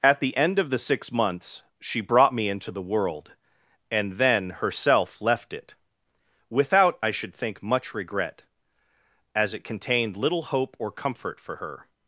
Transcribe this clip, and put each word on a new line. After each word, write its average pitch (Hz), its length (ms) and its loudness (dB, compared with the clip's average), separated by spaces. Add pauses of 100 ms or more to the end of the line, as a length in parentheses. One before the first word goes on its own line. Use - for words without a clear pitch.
At 139 160 6
the 131 160 -2
end 175 220 2
of 160 140 0
the 127 80 0
six - 320 -4
months 104 500 -2 (180)
she - 220 -6
brought 123 320 6
me 110 160 -2
into 98 220 -6
the 98 100 -8
world, 92 520 -2 (580)
and 101 220 0
then 104 380 2
herself 104 720 0
left 113 320 0
it - 220 -14 (760)
without, 175 520 2
I 110 100 0
should 104 240 -8
think, 110 260 -8
much 123 320 -2
regret, 95 500 -6 (920)
as 107 180 2
it 110 100 -10
contained 113 540 -2
little 156 260 -2
hope 135 360 -2
or 107 120 -4
comfort - 500 -6
for 80 160 -10
her. 76 320 -12 (180)